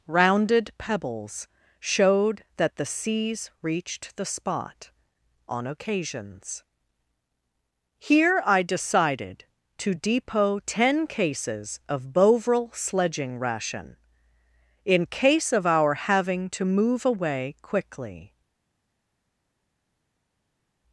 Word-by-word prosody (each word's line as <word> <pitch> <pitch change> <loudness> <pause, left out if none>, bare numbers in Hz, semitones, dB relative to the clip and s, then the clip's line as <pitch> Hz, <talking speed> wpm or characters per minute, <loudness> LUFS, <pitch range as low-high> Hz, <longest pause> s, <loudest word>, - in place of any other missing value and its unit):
Rounded 205 +7 +4
pebbles 120 - -6 0.3
showed 200 +2 +3
that 160 -4 0
the 145 - -4
seas 220 +5 -4
reached 165 +2 -6
the - - -5
spot - - -6 0.6
on 120 0 -6
occasions. 140 - -7 1.3
Here 335 +5 +5
I 195 -2 +5
decided 160 - -1 0.3
to 200 - -1
depot 205 - 0
ten 270 +9 +2
cases 135 - -4
of 135 -2 -6
Bovril 235 +4 +4
sledging 160 - -2
ration 110 - -5 0.9
in 180 -2 +4
case 280 - +3
of 210 -7 +1
our 155 -3 +4
having 185 +2 0
to 195 - -4
move 225 +7 +1
away 155 - -1
quickly. 120 - -7
185 Hz, 90 wpm, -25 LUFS, 140-220 Hz, 1.3 s, Here